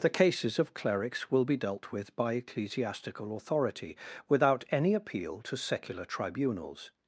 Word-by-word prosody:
The 165 - +6
cases 175 - +4
of 165 -1 +2
clerics 105 +4 -2
will 130 -1 +5
be 145 - +3
dealt 100 -6 -5
with 100 0 -7
by 120 -1 +1
ecclesiastical 110 -2 -4
authority, 105 - -1 0.3
without 135 -3 +5
any 160 +7 +4
appeal 210 -1 -5
to - - -6
secular - - -4
tribunals. 130 -7 -3
125 Hz, 145 wpm, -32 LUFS, 105-145 Hz, 0.3 s, The